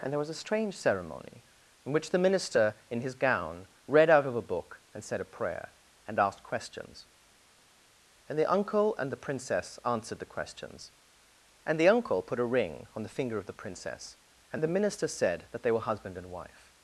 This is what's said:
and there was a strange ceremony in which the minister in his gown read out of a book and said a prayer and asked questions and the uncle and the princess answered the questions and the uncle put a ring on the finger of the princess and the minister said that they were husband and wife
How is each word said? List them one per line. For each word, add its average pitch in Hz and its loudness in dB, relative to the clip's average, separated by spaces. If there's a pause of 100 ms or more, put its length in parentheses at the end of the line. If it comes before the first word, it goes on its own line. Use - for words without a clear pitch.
and - -4
there 147 -2
was 151 -4
a 160 -10
strange 214 -2
ceremony 90 -2 (420)
in 131 -4
which 156 0
the 185 2
minister 180 4 (140)
in 117 -2
his 131 -6
gown 92 0 (200)
read 156 8
out 147 8
of 127 -4
a 117 0
book - -6 (120)
and 107 -10
said 104 -4
a 92 -4
prayer - -6 (340)
and 107 0
asked 98 4
questions - -8 (1200)
and 147 -2
the 156 4
uncle 208 2
and 131 -4
the - -10
princess 117 -4
answered 113 -2
the - -12
questions - -10 (760)
and 156 0
the 165 8
uncle 220 4
put 120 -4
a 120 0
ring 104 0 (100)
on 110 -6
the 101 -10
finger 120 -2
of 95 -4
the - -12
princess - -12 (340)
and 131 -2
the 165 0
minister 196 0
said 90 0
that 120 -10
they 120 2
were 113 4
husband 98 -4
and 92 -12
wife - -14 (100)